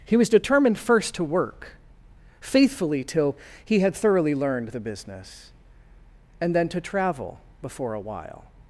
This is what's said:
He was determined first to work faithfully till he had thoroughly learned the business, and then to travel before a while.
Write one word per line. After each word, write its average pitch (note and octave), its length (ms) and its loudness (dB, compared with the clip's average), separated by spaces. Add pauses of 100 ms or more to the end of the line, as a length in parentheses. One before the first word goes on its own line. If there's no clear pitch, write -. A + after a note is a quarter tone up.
He A3 120 2
was A#3+ 120 4
determined B3 480 4
first - 380 0
to F#3 80 -4
work D3+ 540 -4 (640)
faithfully E3 640 2
till C#3+ 320 0 (300)
he G#3+ 160 2
had F#3+ 140 2
thoroughly F#3 380 2
learned C3 360 -2
the A2+ 140 -10
business, G2 720 -14 (840)
and E3+ 160 -2
then E3+ 140 2
to F3 120 -4
travel F3 600 -4 (220)
before A#2+ 320 -8
a G#2+ 60 -6
while. F#2+ 440 -12 (260)